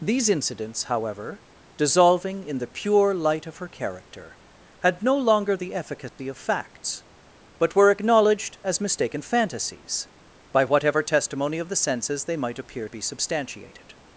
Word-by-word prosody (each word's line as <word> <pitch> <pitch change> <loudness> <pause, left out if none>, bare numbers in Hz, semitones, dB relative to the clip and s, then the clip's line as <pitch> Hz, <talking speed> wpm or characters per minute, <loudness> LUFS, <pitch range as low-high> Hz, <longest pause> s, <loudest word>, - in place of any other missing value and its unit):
These 225 +6 +2
incidents, 110 - -1
however, 110 -4 -5 0.3
dissolving 180 +5 +4
in 150 -6 -6
the 125 -1 -8
pure 205 -1 +3
light 155 -3 -1
of 160 0 -13
her 180 - -9
character, 95 - -11 0.4
had 180 +2 +1
no 260 +3 +4
longer 215 -6 +3
the 180 -1 -8
efficacy 150 -5 -9
of 135 -1 -9
facts, - - -4 0.6
but 165 +1 +1
were 200 +1 +8
acknowledged 215 0 +3
as 185 0 -1
mistaken 180 -6 -1
fantasies, 195 - -2 0.4
by 135 0 +4
whatever 145 +3 +3
testimony 150 0 0
of 170 0 -7
the 195 - -5
senses 140 -1 0
they 170 - -3
might 120 -6 -5
appear 120 -4 -9
be 110 0 -14
substantiated. - - -5
165 Hz, 150 wpm, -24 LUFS, 135-200 Hz, 0.6 s, were